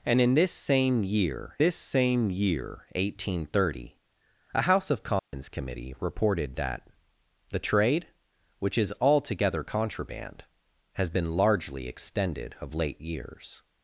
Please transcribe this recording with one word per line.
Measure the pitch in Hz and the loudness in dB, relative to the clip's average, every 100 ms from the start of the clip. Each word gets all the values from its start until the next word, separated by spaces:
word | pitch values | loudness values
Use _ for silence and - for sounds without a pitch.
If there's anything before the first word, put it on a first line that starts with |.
And | - 123 | 2 4
in | 123 | 6
this | 131 185 | 4 4
same | - - 135 131 123 | 0 2 2 4 2
year | 95 107 85 60 53 - | 2 2 2 -2 -10 0
this | 165 - | 0 2
same | - 139 127 123 110 | 0 2 2 2 0
year, | 90 101 73 53 50 - | 2 2 0 -4 -12 -6
eighteen | - 98 - - 87 76 | -2 -2 -2 -4 -2 0
thirty, | 104 92 62 60 _ _ _ _ _ _ | 2 2 -2 -12 _ _ _ _ _ _
a | - | -2
House | 143 190 - | 2 0 2
of | 127 | -2
Commons | - 95 _ 69 - | 0 -4 _ -10 -8
committee | - 65 60 64 65 | -8 -8 -8 -10 -6
reported | 87 - 107 87 71 65 | -6 0 0 0 -2 -4
that | 65 60 - _ _ _ _ _ _ | -6 -6 -12 _ _ _ _ _ _
"The | 98 | -6
trade, | - 104 110 156 - _ _ _ _ _ | 2 4 4 2 -4 _ _ _ _ _
which | 98 - | 0 0
is | 101 - | 0 2
altogether | 131 147 - 92 101 82 | 4 4 2 0 0 0
contraband, | 73 107 110 - - 110 - - - _ _ _ _ | -2 -2 -2 -4 -8 -10 -12 -16 -20 _ _ _ _
has | - 90 | -4 -2
been | 90 82 85 | 0 0 2
largely | 107 101 - 67 64 | 4 2 -2 -8 -8
extended | - - - 95 69 60 - | -6 -4 -2 -2 -2 -8 -10
of | 67 | -6
late | 78 78 - | -2 -2 -4
years." | 80 78 60 - - - _ _ | -6 -6 -8 -12 -12 -12 _ _